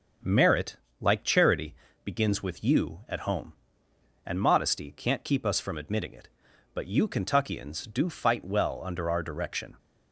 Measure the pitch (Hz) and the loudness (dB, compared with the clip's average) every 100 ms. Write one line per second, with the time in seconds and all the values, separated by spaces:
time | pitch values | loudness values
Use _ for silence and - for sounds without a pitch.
0 | _ _ 92 107 175 85 - - _ _ | _ _ 2 4 4 4 -2 -12 _ _
1 | 101 107 - 185 160 82 78 - _ _ | 2 2 2 4 6 4 0 -10 _ _
2 | - 92 107 101 95 - 110 143 82 85 | -8 0 2 2 -2 -2 2 2 2 -6
3 | - 95 - 90 - - _ _ _ _ | -8 -4 -2 -4 -4 -18 _ _ _ _
4 | _ _ - 90 123 175 - - 73 - | _ _ -6 0 2 2 2 -4 -6 -6
5 | 117 131 - 135 107 - - 80 73 107 | -2 -2 0 0 0 -2 -4 -8 -4 -4
6 | 78 57 - _ _ _ _ - 76 107 | -4 -12 -20 _ _ _ _ -8 -2 0
7 | 214 117 92 143 139 71 65 80 110 - | 0 -2 0 0 0 -8 -8 -10 -8 -2
8 | 180 - 120 120 92 101 85 65 87 90 | -2 0 0 0 0 0 0 -2 -6 -4
9 | 82 85 82 78 85 - 50 - _ _ | 0 -2 -2 -6 -6 -6 -10 -16 _ _
10 | _ | _